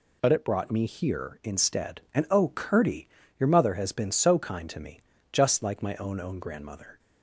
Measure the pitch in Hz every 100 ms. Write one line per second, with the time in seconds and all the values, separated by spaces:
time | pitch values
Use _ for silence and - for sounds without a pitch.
0 | _ _ 123 156 - 95 - 110 113 -
1 | 156 76 65 - 110 95 - 98 90 85
2 | _ 139 156 202 160 - - 208 190 117
3 | - _ _ _ 135 170 120 92 98 -
4 | 101 - 175 180 - 90 82 - 73 -
5 | _ _ _ - 135 - 104 104 104 101
6 | 98 98 92 95 80 76 73 71 - -
7 | _ _